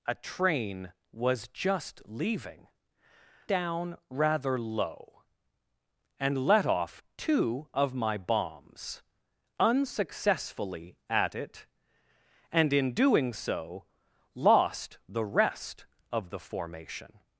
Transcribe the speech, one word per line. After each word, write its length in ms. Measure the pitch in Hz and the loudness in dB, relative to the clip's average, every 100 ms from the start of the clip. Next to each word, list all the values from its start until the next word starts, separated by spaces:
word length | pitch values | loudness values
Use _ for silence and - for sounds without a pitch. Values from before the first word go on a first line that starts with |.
| - | -6
A 80 | |
train 760 | 120 - - 185 147 107 95 92 _ _ | -6 -8 -2 0 0 -2 -6 -10 _ _
was 360 | 113 123 127 - | -2 0 0 -6
just 540 | - 190 190 - - | -4 -2 -2 -6 -16
leaving. 640 | - 113 196 202 101 78 - _ _ _ _ _ - _ | -12 -6 -4 -4 -8 -16 -20 _ _ _ _ _ -20 _
Down 520 | - 180 175 170 175 170 _ | -4 -2 -2 -4 -6 -10 _
rather 500 | 131 151 156 135 127 | 0 2 2 0 -2
low 640 | 113 110 87 - - _ _ _ _ _ _ _ _ _ _ _ | -2 0 -2 -4 -18 _ _ _ _ _ _ _ _ _ _ _
and 280 | 139 135 135 | -2 0 4
let 200 | 208 147 | 4 4
off 360 | 92 85 - _ - | 0 -2 -8 _ -8
two 520 | - 294 127 127 156 | 0 2 2 -2 -4
of 200 | - 139 | 0 0
my 220 | 127 113 104 | 0 -2 -2
bombs 840 | 92 110 87 76 71 - - - _ _ _ _ _ - | 0 0 0 -8 -20 -14 -12 -12 _ _ _ _ _ 0
unsuccessfully 1300 | 202 254 277 - 190 - 202 160 - - 101 87 85 - - | 2 2 0 -2 -4 0 0 0 -4 -6 -6 -6 -10 -18 0
at 260 | 110 90 | 2 2
it, 320 | 110 139 - - _ _ _ _ _ _ _ _ | -2 -10 -12 -20 _ _ _ _ _ _ _ _
and 220 | 165 156 | 2 4
in 200 | 139 131 | 4 2
doing 400 | 127 277 196 127 | 2 4 4 2
so 520 | 113 - 90 82 92 _ _ _ _ _ | -4 -4 -4 -4 -10 _ _ _ _ _
lost 640 | 120 165 214 90 - - - - | 2 6 6 6 -2 -12 -16 -6
the 160 | 107 | -2
rest 600 | 107 123 214 - - - - _ _ | 0 2 2 0 -12 -14 -20 _ _
of 200 | 117 90 | -4 -4
the 80 | 95 | -10
formation. 840 | - 101 85 82 80 - - - _ | -6 -6 -6 -8 -10 -12 -14 -20 _